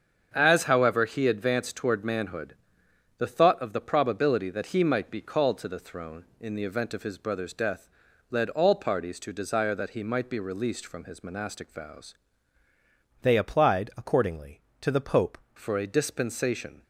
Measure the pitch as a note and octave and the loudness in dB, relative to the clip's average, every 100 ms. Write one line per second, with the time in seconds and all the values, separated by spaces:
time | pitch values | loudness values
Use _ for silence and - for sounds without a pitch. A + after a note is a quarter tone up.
0 | _ _ _ - D3+ E3+ - B2+ B2 A#2 | _ _ _ 2 6 6 6 6 6 4
1 | A2+ - C3 G#2+ B2 B2 A#2+ - B2+ G#2+ | 0 2 2 2 0 0 -2 -4 -2 0
2 | A2 A2+ G2 E2+ C#2+ - _ _ _ _ | -2 -4 -4 -8 -10 -16 _ _ _ _
3 | _ _ A#2+ - E3+ - A#2 G#2+ - D#3 | _ _ -6 6 6 6 -4 -6 0 2
4 | B2+ G2+ D3 A#2 F#2 G2 - F#3 E3+ A#2+ | 2 2 2 2 0 -6 -2 2 4 2
5 | F#2 A2 - D3+ C#3 G#2+ G2+ F2+ - F2+ | -2 -10 -4 2 2 0 -6 -10 -12 -12
6 | E2 D#2+ F2 _ A2+ G#2 G2+ G#2+ A#2 G#2 | -10 -12 -18 _ -8 -6 -4 -4 -4 -6
7 | A2 F#2 G#2+ F#2+ F2 - A2 F2 _ _ | -8 -6 -6 -4 -6 -2 -2 -2 _ _
8 | _ _ _ A#2+ A2+ D3+ F3+ G3+ - F#2+ | _ _ _ -2 -2 2 2 2 0 -2
9 | E2+ F2 - G2 F#2+ A2+ G#2+ G2+ G2 A#2 | -4 -10 -10 -8 -2 0 0 -2 -6 -6
10 | G#2+ B2 B2 A#2+ F#2+ F#2+ A#2+ G2+ - F2 | -4 -4 -4 -6 -6 -4 -4 -4 -12 -14
11 | D2+ - F#2 F#2+ G#2 - - - D2+ C#2+ | -14 -14 -10 -8 -8 -10 -14 -12 -14 -16
12 | - _ _ _ _ _ _ _ _ _ | -20 _ _ _ _ _ _ _ _ _
13 | _ _ B2+ A2+ G2+ D#3 D3 F#2+ G#2+ - | _ _ 2 2 2 4 4 4 -2 -10
14 | - C#3+ G2 D#2+ C#2+ - _ _ - C3+ | 0 2 2 -4 -14 -20 _ _ -2 -2
15 | - C3+ F#2 - _ - - G2+ G2+ D3 | 2 2 2 -6 _ -14 -4 -4 0 -2
16 | C#3 - A#2+ - C3 A#2 D2+ C#2 | -2 -4 -6 -2 -4 -4 -8 -16